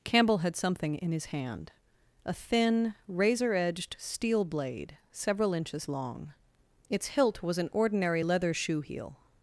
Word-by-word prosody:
Campbell 230 -3 +6
had 175 0 -1
something 175 -5 -1
in 170 +3 -3
his 160 -1 -2
hand, 125 - -7 0.5
a 180 - -2
thin, 230 +2 +2
razor 220 +5 +3
edged 175 -1 -1
steel 230 -3 0
blade 145 - -6
several 205 -2 0
inches 155 -2 -4
long. 135 0 -7 0.6
Its 205 -1 -1
hilt 260 -10 +2
was 175 +1 -1
an 170 - -1
ordinary 200 -7 +2
leather 175 0 +2
shoe 160 -1 0
heel. 145 - -9
180 Hz, 145 wpm, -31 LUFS, 160-215 Hz, 0.6 s, Campbell